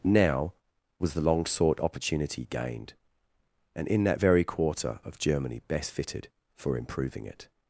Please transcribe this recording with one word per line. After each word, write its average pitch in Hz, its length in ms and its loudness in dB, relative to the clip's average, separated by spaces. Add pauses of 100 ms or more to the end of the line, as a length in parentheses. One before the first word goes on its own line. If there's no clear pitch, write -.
Now 87 500 4 (460)
was 85 140 0
the 80 80 0
long 82 240 4
sought - 340 2
opportunity 76 680 -4
gained, 60 480 -8 (800)
and - 120 -4
in 104 180 2
that 92 140 2
very 90 280 4
quarter 76 640 -2
of - 140 -14
Germany 67 500 -2
best 76 220 -4
fitted - 380 -8 (260)
for 67 220 -4
improving 60 480 -6
it. - 240 -16 (220)